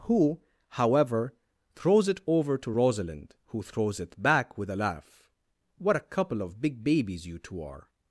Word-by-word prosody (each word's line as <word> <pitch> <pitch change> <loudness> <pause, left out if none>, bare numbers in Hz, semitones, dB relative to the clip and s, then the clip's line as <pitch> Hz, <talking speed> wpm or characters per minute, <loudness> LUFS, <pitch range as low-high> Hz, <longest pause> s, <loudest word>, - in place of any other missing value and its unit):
Who, 165 -9 +3 0.3
however, 120 -1 +2 0.4
throws 200 +4 +5
it 195 0 -1
over 155 -4 +2
to 130 -3 -7
Rosalind, 105 - -1
who - - -7
throws 105 -2 -3
it 85 -1 -11
back - - +3
with 100 0 -6
a 95 - -5
laugh. 100 -7 -5 0.5
"What 205 +2 +3
a - - -3
couple 180 - -3
of 95 +5 -11
big 135 -8 -3
babies 100 - 0
you 85 0 -11
two 90 -3 -12
are!" 70 -2 -15
115 Hz, 170 wpm, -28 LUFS, 95-155 Hz, 0.5 s, throws